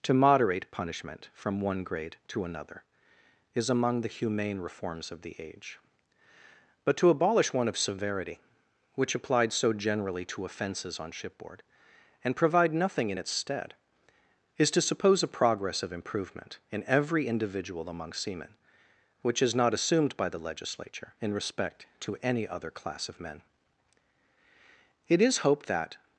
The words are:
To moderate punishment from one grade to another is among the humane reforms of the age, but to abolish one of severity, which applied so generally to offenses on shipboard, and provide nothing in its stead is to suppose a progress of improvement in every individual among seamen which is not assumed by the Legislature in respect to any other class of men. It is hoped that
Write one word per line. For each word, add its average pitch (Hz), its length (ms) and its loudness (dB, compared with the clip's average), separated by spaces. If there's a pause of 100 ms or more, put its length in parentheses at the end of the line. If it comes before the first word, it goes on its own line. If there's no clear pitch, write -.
To 139 120 2
moderate 131 560 4
punishment 82 600 -8
from 101 300 -4
one 95 220 -2
grade 82 320 -8 (140)
to 104 140 -4
another 82 400 -10 (680)
is 120 160 -2
among 120 320 2
the 113 60 -6
humane 104 500 -2
reforms 85 540 -8
of 82 100 -14
the 82 160 -12
age, - 400 -14 (1040)
but - 140 2
to 175 140 8
abolish 175 420 4
one 123 140 2
of 107 100 -4
severity, 98 640 -4 (560)
which 131 180 0
applied 120 400 2
so 113 200 2
generally 101 520 -2
to - 180 -8
offenses 92 560 -8
on 82 120 -10
shipboard, - 500 -14 (640)
and 127 120 0
provide 165 380 4
nothing 156 380 0
in 92 80 -2
its 87 120 -8
stead - 440 -6 (840)
is 151 140 6
to 170 100 4
suppose 190 400 4
a 165 60 0
progress 101 560 2
of 90 80 -8
improvement - 680 -6 (120)
in 107 160 -4
every 147 400 2
individual 98 640 -4
among 82 240 -8
seamen 87 420 -8 (680)
which 120 200 0
is 117 120 2
not 120 200 4
assumed 151 420 2
by 92 140 -2
the 85 100 -6
Legislature - 800 -10
in 104 140 -2
respect - 520 -4 (140)
to 101 220 -6
any 120 260 -2
other 85 220 -8
class - 400 -8
of 73 100 -18
men. 76 220 -10 (1700)
It 170 100 6
is 247 200 6
hoped 143 260 4
that 82 320 -4 (200)